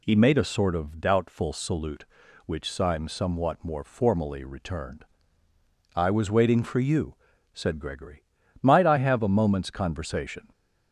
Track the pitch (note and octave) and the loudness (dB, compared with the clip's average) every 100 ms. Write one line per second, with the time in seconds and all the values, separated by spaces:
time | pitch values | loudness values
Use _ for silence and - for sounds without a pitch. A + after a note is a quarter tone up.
0 | - G#2+ A#2+ D3 G2 - G2 E2+ D2+ D#2+ | 4 4 6 4 0 -2 -2 -2 -6 -4
1 | F#2 G2 - - D#2 - - F2 D#2 D2 | 0 0 0 -6 -6 -6 -6 -6 -6 -10
2 | - _ - - - D#2 - - F#2 D#2+ | -16 _ -20 -20 -8 -8 -8 -2 -2 -2
3 | D#2+ - F#2 E2+ E2 D2+ E2 D2+ D2 - | -6 -4 -4 -2 -4 -4 -8 -8 -10 -2
4 | A#2+ F2 D2 C#2+ C2 C#2 - F2 C2 C2 | 0 0 -2 -8 -12 -14 -10 -10 -10 -14
5 | - _ _ _ _ _ _ _ _ - | -20 _ _ _ _ _ _ _ _ 0
6 | F2+ G#2 G2 A2 A#2 A#2 A#2 B2+ C3 D3+ | 2 2 2 4 4 4 2 -2 0 0
7 | D#2 - _ _ _ - - D#2 D2 C#2 | -2 -10 _ _ _ -6 -4 -4 -10 -12
8 | - D2 _ _ _ _ C3 D#3+ E3+ D3 | -16 -20 _ _ _ _ 4 6 6 4
9 | C3+ B2+ G#2+ G2 G#2+ G2 F2 - F2+ D#2 | 2 2 2 4 4 2 -2 -4 -4 -4
10 | E2 F2+ C#2+ - - _ _ _ _ | -6 -6 -6 -12 -18 _ _ _ _